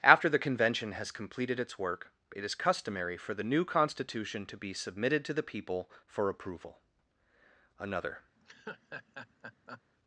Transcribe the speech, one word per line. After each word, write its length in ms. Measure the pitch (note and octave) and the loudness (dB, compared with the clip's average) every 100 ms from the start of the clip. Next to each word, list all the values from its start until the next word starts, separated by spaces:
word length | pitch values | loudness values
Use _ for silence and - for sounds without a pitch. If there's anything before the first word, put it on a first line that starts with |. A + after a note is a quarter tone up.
After 260 | C3+ D#3 E3+ | 10 10 8
the 100 | C#3+ | 2
convention 540 | D3 A#2+ A2+ A#2 G#2+ | 2 4 4 2 -4
has 180 | G2+ G#2+ | -6 -8
completed 480 | - G2 - B2 B2 | -8 -10 -4 -2 -2
its 180 | A#2+ - | -4 -2
work, 340 | F#2 F2+ - _ _ | -2 -2 -10 _ _
it 80 | G2 | -8
is 120 | G2+ | -6
customary 640 | - F3 F3 - F#2+ F2 F2 | 0 2 2 -2 -4 -4 -6
for 160 | - | -6
the 100 | G#2 | -4
new 200 | G#2+ D3 | 0 0
constitution 840 | F3 E3 D3+ - C3 A#2 G#2+ G#2+ G2 | 2 2 2 0 -6 -4 -4 -6 -8
to 100 | G2 | -10
be 160 | G2+ | -8
submitted 500 | F#2 - F#2+ B2 D3+ | -6 -8 -2 0 0
to 80 | C#3+ | 0
the 100 | D3+ | -4
people 480 | - A2 - F#2 F2 - _ | -4 -8 -4 -6 -6 -18 _
for 220 | - G2+ | 0 0
approval. 500 | F2+ G2+ E2+ - - _ _ _ _ _ _ - - _ _ | 0 -8 -10 -12 -18 _ _ _ _ _ _ -20 -20 _ _
Another 440 | G2+ F#2 - - _ _ - - - - _ D3 _ C#3 B2 _ G#2+ _ - A#2+ _ _ | -4 -2 -2 -8 _ _ -20 -16 -14 -14 _ -16 _ -18 -18 _ -20 _ -18 -18 _ _